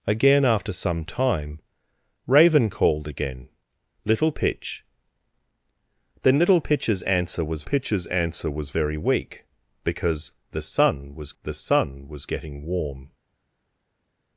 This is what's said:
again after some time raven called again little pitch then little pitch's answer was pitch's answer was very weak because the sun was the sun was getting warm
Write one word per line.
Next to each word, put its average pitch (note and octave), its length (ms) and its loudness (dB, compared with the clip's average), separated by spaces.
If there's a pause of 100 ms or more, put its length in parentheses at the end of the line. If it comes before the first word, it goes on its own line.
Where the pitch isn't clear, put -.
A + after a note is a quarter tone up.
again C3+ 380 4
after A2 280 0
some E2 320 -2
time D#2 540 -2 (680)
raven C#3+ 420 6
called D#2 380 2
again C2+ 420 -6 (560)
little C3 260 2
pitch - 540 -4 (1400)
then C3+ 160 4
little F3 220 4
pitch's A2 420 0
answer F2+ 400 0
was D#2 200 -4
pitch's G#2 440 -2
answer E2 420 -2
was D2 220 -4
very D2+ 280 -2
weak A2 460 -2 (400)
because E2 480 -2 (180)
the D#2 120 -4
sun C#2+ 520 0
was D2 280 -8
the D2+ 120 -6
sun C#2 540 -2
was D2 180 -10
getting C#2+ 400 -6
warm D2 440 -4 (1300)